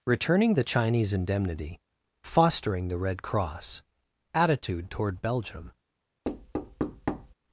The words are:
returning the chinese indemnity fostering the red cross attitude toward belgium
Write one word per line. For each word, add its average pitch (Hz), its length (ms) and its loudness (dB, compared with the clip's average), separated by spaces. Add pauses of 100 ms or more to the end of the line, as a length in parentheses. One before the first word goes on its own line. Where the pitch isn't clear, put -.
returning 185 480 4
the 131 80 4
chinese 113 500 2
indemnity 90 680 -2 (440)
fostering 107 640 2
the 87 100 -2
red 92 240 -2
cross - 640 -4 (500)
attitude 131 560 0
toward 101 320 -4
belgium 107 520 -6 (1800)